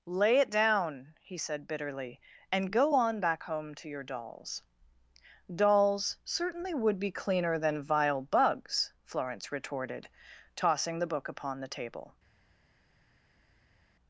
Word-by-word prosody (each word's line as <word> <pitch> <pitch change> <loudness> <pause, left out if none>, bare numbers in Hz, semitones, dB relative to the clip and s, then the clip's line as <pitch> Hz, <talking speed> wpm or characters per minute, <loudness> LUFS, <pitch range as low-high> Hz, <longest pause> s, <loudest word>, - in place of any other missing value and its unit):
"Lay 205 +8 +5
it 280 - +4
down!" 185 -10 +2
he 185 - -12
said 150 -2 -4
bitterly. 145 -5 -6 0.3
"And 190 0 +1
go 275 +7 +5
on 230 -5 +3
back 165 -3 +1
home 155 -2 -6
to 155 - -13
your 145 -1 -7
dolls." 125 - -8 0.9
"Dolls 200 +1 +4
certainly 350 +1 -3
would 220 -7 +2
be 200 0 -2
cleaner 175 -4 0
than 155 -1 0
vile 145 -2 +2
bugs," 135 - +2
Florence 125 +1 -5
retorted, 135 -2 -6 0.5
tossing 165 0 +1
the 175 - +1
book 150 -4 -4
upon 135 -1 -7
the 135 - -8
table. 120 -3 -9
165 Hz, 130 wpm, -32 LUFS, 145-205 Hz, 0.9 s, Lay